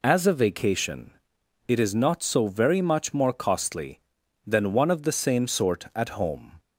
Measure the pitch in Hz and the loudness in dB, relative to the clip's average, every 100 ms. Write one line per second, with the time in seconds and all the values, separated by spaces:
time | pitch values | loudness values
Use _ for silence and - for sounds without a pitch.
0 | 127 180 185 151 113 - 107 95 - 67 | 2 2 2 2 0 2 -2 -2 -4 -10
1 | 55 _ _ _ _ _ - 117 107 107 | -16 _ _ _ _ _ 0 2 2 2
2 | 135 165 - 139 107 98 123 190 180 156 | 2 0 0 2 2 2 2 4 2 0
3 | - 143 131 123 - 92 - 85 69 - | -2 0 0 0 -2 0 -2 -6 -10 -14
4 | _ _ _ _ - 107 104 107 151 175 | _ _ _ _ 0 0 2 2 2 0
5 | 147 - - 123 123 - 95 87 - 110 | -2 -4 -2 -2 -2 -2 -2 -2 -6 -8
6 | - - 87 69 58 - _ | -8 -4 -6 -6 -14 -20 _